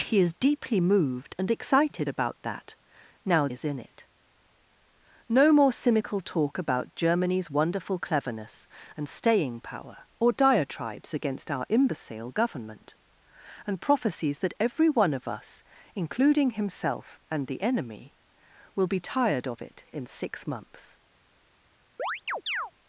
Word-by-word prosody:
He 215 - +2
is 175 -3 +4
deeply 255 - +1
moved 160 -9 +2
and 190 +3 -1
excited 275 +6 +2
about - - -2
that, - - -8 0.5
now 165 -6 +4
is 125 +3 -9
in 145 -3 -2
it. 120 - -16 1.2
No 275 +6 +7
more 285 -3 +7
cynical 220 -4 +1
talk 155 -4 -1
about 130 -8 -2
Germany's 180 +1 +1
wonderful 175 +6 0
cleverness 125 -10 -4 0.3
and 150 -1 -6
staying 155 - +1
power, - - -13
or 240 +1 +5
diatribes 165 - +1
against 145 -1 -4
Our 130 -3 -2
Imbecile 165 - 0
Government, 130 - -4 0.7
and 195 -4 -3
prophecies 190 - +1
that 185 - -1
every 280 +9 +3
one 210 - +3
of 130 - -7
us, - - -8 0.3
including 265 - +3
himself 210 -4 -4
and 150 -4 -2
the 135 - -6
enemy, 185 - -3 0.6
will 190 -1 +1
be 190 +1 -1
tired 175 - 0
of 120 - -7
it - - -15
in - - -7
six - - -6
months. - - -9
180 Hz, 130 wpm, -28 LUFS, 140-230 Hz, 1.2 s, No